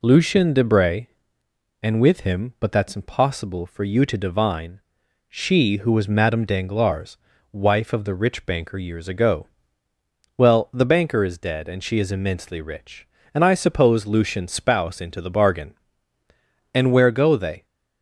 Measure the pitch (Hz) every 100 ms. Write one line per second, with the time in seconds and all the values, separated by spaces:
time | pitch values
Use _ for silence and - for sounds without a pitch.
0 | 117 147 165 196 175 135 117 104 90 95
1 | 123 _ _ _ _ _ _ _ 110 110
2 | 135 185 98 90 120 _ 107 104 - 107
3 | - - 135 - 101 87 87 - 101 110
4 | 139 110 95 92 107 82 82 92 _ _
5 | _ _ _ - - 185 113 101 113 110
6 | 98 104 110 113 107 98 95 104 113 78
7 | - - _ _ _ 101 101 104 113 117
8 | 104 92 117 - - 85 82 98 87 85
9 | 85 90 117 80 - _ _ _ _ _
10 | _ _ _ - 123 113 - 123 127 170
11 | 170 113 95 87 92 78 78 92 - 113
12 | 95 98 98 90 - 85 78 73 - -
13 | _ _ _ 147 180 185 - - 127 113
14 | 104 107 104 104 87 - - 110 82 -
15 | 85 92 90 98 101 82 73 _ _ _
16 | _ _ _ _ _ _ _ 131 127 127
17 | 123 117 151 135 87 80 _ _ _ _